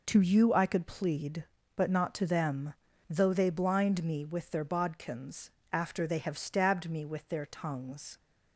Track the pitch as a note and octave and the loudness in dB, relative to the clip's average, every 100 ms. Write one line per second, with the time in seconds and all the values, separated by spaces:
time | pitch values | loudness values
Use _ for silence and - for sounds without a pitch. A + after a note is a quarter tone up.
0 | - G#3 F3+ G#3 A3+ - F#3+ F#3 E3 - | 6 6 6 6 6 6 4 0 -2 -4
1 | F#3 D3+ D3 D#3+ - _ _ - F#3 F#3 | -2 0 -4 -8 -10 _ _ -2 2 2
2 | F3+ - E3+ E3+ D#3+ C#3 D3 - _ _ | 0 -2 0 2 2 -2 -6 -12 _ _
3 | _ D#3+ F#3+ F#3 F3+ E3 F#3 F#3+ G3+ F3+ | _ 2 2 4 0 2 0 2 2 0
4 | E3 D3+ D3 E3+ - D#3+ D3+ F3 F3 D#3+ | 0 -4 -4 -6 -4 -6 -2 -2 -2 -4
5 | - A#2+ C3+ - - _ _ E3 E3+ - | -10 -10 -10 -14 -18 _ _ -6 -4 -4
6 | E3 D#3+ D#3 D3+ - G3+ F#3+ F#3+ E3 D#3+ | -2 -2 -4 -8 -4 0 2 0 -2 -6
7 | D3 D#3 _ D#3+ D3 - D#3+ C3+ C3 C#3+ | -6 -10 _ -8 -6 -8 -6 -6 -8 -12
8 | - - _ _ _ | -16 -18 _ _ _